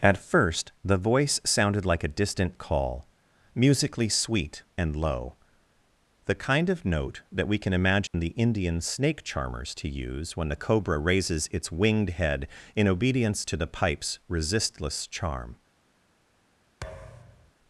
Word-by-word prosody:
At 100 Hz, -2 st, +7 dB
first -, -, +2 dB
the 100 Hz, +1 st, +3 dB
voice 130 Hz, +9 st, +3 dB
sounded 105 Hz, -1 st, +4 dB
like 85 Hz, -2 st, +1 dB
a 75 Hz, -, -4 dB
distant 100 Hz, -2 st, -1 dB
call, 65 Hz, -3 st, -3 dB, 0.5 s
musically 130 Hz, -2 st, +3 dB
sweet 105 Hz, -6 st, +1 dB
and 80 Hz, -4 st, -2 dB
low; 75 Hz, -6 st, -3 dB, 0.9 s
the -, -, +2 dB
kind 155 Hz, +8 st, +2 dB
of 180 Hz, -, -4 dB
note 75 Hz, -8 st, -2 dB
that -, -, -1 dB
we 105 Hz, +1 st, +1 dB
can 105 Hz, -1 st, -2 dB
imagine 95 Hz, 0 st, +2 dB
the 85 Hz, +1 st, -3 dB
Indian 100 Hz, -8 st, 0 dB
snake 145 Hz, -, 0 dB
charmers -, -, -6 dB
to -, -, -7 dB
use 70 Hz, +4 st, -7 dB
when 85 Hz, -3 st, -3 dB
the 75 Hz, -, -2 dB
cobra 95 Hz, -6 st, +1 dB
raises 85 Hz, -1 st, +1 dB
its -, -, -4 dB
winged 105 Hz, +3 st, +3 dB
head 75 Hz, -6 st, -2 dB, 0.3 s
in 105 Hz, -1 st, +4 dB
obedience 110 Hz, +2 st, +2 dB
to -, -, -3 dB
the -, -, -3 dB
pipe's -, -, -1 dB
resistless 85 Hz, +7 st, -1 dB
charm. -, -, -7 dB
95 Hz, 140 wpm, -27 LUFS, 80-110 Hz, 0.9 s, At